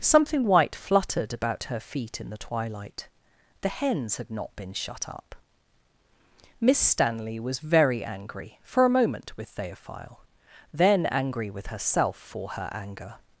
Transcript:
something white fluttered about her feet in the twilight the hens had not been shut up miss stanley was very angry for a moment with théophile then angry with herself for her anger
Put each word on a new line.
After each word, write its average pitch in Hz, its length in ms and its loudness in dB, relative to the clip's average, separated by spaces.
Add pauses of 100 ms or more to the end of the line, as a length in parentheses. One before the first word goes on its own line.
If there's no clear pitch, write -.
something 302 420 6
white 180 300 6
fluttered - 560 0
about 117 340 -4
her 117 140 -4
feet - 400 -8
in 117 120 -8
the 107 60 -10
twilight 110 680 -8 (540)
the - 80 0
hens 170 480 0
had - 140 -8
not 110 240 -6
been 95 180 -10
shut - 340 -6
up - 280 -12 (1200)
miss 254 200 4
stanley 113 600 0
was 127 200 -4
very 151 440 4
angry - 640 -10
for - 180 4
a 254 60 6
moment 247 480 2
with - 180 -12
théophile 92 600 -10 (560)
then 180 320 6
angry 123 460 -2
with 98 160 -8
herself 110 500 0
for 98 320 -10
her 92 220 -6
anger 101 440 -10 (240)